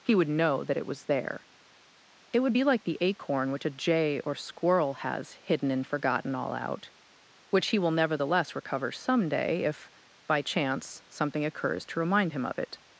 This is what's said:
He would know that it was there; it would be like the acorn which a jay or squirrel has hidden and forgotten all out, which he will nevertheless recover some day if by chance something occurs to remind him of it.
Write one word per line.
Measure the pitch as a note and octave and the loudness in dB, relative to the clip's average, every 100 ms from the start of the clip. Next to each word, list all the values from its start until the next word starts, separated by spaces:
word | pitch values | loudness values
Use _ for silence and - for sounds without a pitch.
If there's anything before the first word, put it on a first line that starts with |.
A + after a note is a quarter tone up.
He | - | 4
would | G#3 D3+ | 4 4
know | D3+ E3 C#3 | 2 2 0
that | C#3 C#3+ | 0 -2
it | |
was | - C3+ | -4 -8
there; | - C#3 - - - - - - - - _ - - | 0 0 0 -8 -12 -20 -20 -20 -20 -20 _ -20 -2
it | A#3+ | 0
would | C4 | 2
be | A#3 | 2
like | C4+ B3 | 4 2
the | - - | 0 0
acorn | F3+ G3 - C#3 C3+ | 0 0 -2 0 0
which | C#3 | -2
a | D3+ | -4
jay | C3+ - E3 D#3 C#3+ | -2 0 2 2 -2
or | - | -4
squirrel | C#3+ - - F3 F3+ C#3+ | -6 -10 -2 2 4 2
has | C#3 C3 C3 - | -2 -6 -6 -8
hidden | - - D#3+ C#3 | -16 -2 0 2
and | C3 C3 | 0 -2
forgotten | D3 C3+ B2 - | -2 0 0 -2
all | C3 B2+ | -4 -4
out, | B2 B2 - - - - - - - - | -4 -4 -6 -10 -20 -20 -20 -20 -20 0
which | F#3+ - | 0 2
he | G#3+ | 2
will | E3+ | 2
nevertheless | D#3+ D#3+ D3+ C#3+ F3+ D#3 C#3 | 2 2 2 2 2 0 -6
recover | - C3+ B2 | -4 -4 -4
some | - - B3+ E3 | -4 2 2 2
day | C#3 C3 C3 | 0 0 0
if | D3 D3 - - - - - | 0 -2 -14 -20 -20 -20 -2
by | D3+ | 0
chance | C#3 F3+ C#3 C#3 - - - | 0 -2 0 -2 -6 -16 -18
something | - D3+ D3+ | -4 -2 0
occurs | D3+ - C3+ F2 - | -4 -2 -2 -2 -4
to | - | -4
remind | E3 G3+ F3+ | 0 2 0
him | C#3+ | -2
of | B2 - | -4 -4
it. | - - - | -8 -10 -20